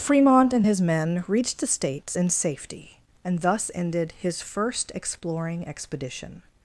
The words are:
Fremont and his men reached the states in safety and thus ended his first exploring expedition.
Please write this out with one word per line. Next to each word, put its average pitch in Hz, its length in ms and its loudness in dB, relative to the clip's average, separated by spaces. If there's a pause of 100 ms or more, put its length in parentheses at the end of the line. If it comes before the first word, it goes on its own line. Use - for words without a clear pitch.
Fremont 262 500 6
and 240 140 4
his 202 160 4
men 170 480 0
reached - 300 0
the 285 100 -4
states - 480 -4
in 180 160 2
safety - 720 -6 (240)
and 180 180 -2
thus 185 320 0
ended 170 420 -4
his 170 260 -4
first - 520 -4
exploring 170 760 -6
expedition. - 760 -10 (240)